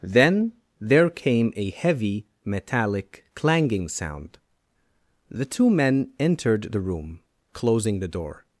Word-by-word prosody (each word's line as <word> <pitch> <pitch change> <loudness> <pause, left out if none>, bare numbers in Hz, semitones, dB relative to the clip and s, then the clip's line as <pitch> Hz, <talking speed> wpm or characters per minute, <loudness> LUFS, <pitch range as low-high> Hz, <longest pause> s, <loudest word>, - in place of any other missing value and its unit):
Then 160 - +4 0.3
there 145 +11 +5
came 115 -8 +1
a 100 -2 -4
heavy 105 - -1 0.2
metallic 100 -1 -3
clanging 150 - +1
sound; 75 -2 -8 0.9
the 130 +5 -5
two 250 - +3
men 135 - +3
entered 120 -9 +1
the 105 - -2
room, 85 -4 -7 0.3
closing 115 -4 0
the 95 - -5
door. 80 -4 -10
110 Hz, 120 wpm, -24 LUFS, 95-140 Hz, 0.9 s, there